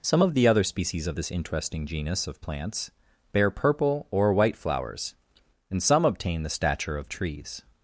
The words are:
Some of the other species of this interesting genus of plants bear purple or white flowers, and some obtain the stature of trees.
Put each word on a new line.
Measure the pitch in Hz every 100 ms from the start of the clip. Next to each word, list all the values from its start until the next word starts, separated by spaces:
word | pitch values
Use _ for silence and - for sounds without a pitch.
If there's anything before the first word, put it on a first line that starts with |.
Some | - 160
of | 190
the | 139 117
other | 107
species | 95 - 87 85
of | 80
this | 73 80
interesting | 87 80 78 - 80 76
genus | 80 76 92 -
of | 71
plants | - 73 76 - - _ _ _ _
bear | 104 101
purple | - 143 147 143 143 -
or | 98 104
white | 98 110 -
flowers, | 85 67 62 50 - _ _ _ _ _ _
and | 95
some | - 147 165
obtain | 98 92 82
the | 78
stature | - 80 71 - 73
of | -
trees. | - 90 71 - - _ _